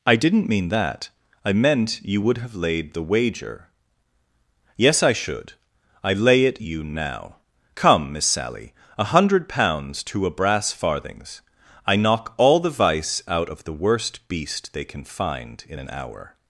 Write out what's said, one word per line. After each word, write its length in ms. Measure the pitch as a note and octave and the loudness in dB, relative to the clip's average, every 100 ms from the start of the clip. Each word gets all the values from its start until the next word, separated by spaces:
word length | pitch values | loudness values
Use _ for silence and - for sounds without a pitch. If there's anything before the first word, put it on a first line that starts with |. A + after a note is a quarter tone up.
"I 100 | - | 4
didn't 340 | A#2 D3+ A3 - | 4 4 2 2
mean 200 | G#2 F2 | -2 0
that. 400 | A2 E2 - - _ _ _ | -2 -2 -6 -14 _ _ _
I 80 | G#2 | 0
meant 480 | G2 C3+ C#3 A2 - | 4 4 2 0 -4
you 180 | - G2+ | -2 0
would 180 | G#2+ A#2 | 2 0
have 160 | A#2+ | -4
laid 400 | G#2 E2+ E2 D2+ | -4 -2 -2 -4
the 80 | E2 | -8
wager." 640 | D#2+ G#2+ A#2+ - A1 A1 - _ _ _ _ _ _ _ _ _ _ - | 0 0 0 -4 -12 -14 -20 _ _ _ _ _ _ _ _ _ _ 2
"Yes, 260 | B2 D#3 | 4 4
I 100 | D#3 | 2
should. 420 | A2+ - B1+ - - _ _ _ _ | 0 -6 -10 -12 -20 _ _ _ _
I 120 | G2 | -2
lay 300 | G2 A#2+ B2+ | 2 4 6
it 160 | C3 - | 4 0
you 220 | E2 D#2+ | -8 -8
now! 540 | D2+ D#2 D2 A1+ G1+ - _ _ _ | -6 -6 -6 -8 -14 -20 _ _ _
Come, 380 | - F3+ G#2 C#2 | 2 6 6 2
Miss 140 | D2+ - | -4 -2
Sally! 460 | - B1 A1 A1 _ _ - | -2 -6 -10 -16 _ _ -6
a 60 | |
hundred 440 | G#2+ E3 G3 F#3+ D#3 | 2 4 4 2 0
pounds 540 | - G2+ D#2 C#2 C#2+ | 0 0 0 -6 -10
to 220 | - G2+ F#2 | -6 -2 -2
a 40 | |
brass 420 | D#2 G2 G#2 - | 0 0 2 -2
farthings 720 | - F2 D2 - - - - _ _ _ - - | -4 -2 -2 -6 -16 -18 -20 _ _ _ -8 0
I 100 | G2+ | 2
knock 380 | A2 A2 - - | 4 0 -2 4
all 240 | B2+ E3+ | 6 6
the 100 | E3+ | 2
vice 520 | C3+ F#2+ D#2+ D#2 - - | 2 2 2 -4 -8 -4
out 220 | E2+ E2+ | -4 -4
of 160 | D#2+ | -8
the 80 | - | -10
worst 560 | D2+ G2 A#2 - - _ | -4 0 0 -2 -12 _
beast 460 | E2+ D2 - - | -6 -6 -10 -10
they 100 | D2+ | -10
can 200 | C#2+ C#2+ | -10 -12
find 600 | - - F2+ C2+ A#1 A#1 - | -14 -6 -6 -6 -10 -18 -14
in 100 | - | -14
an 120 | C2 | -12
hour. 460 | C#2 B1+ G2 F#2 _ | -12 -12 -14 -18 _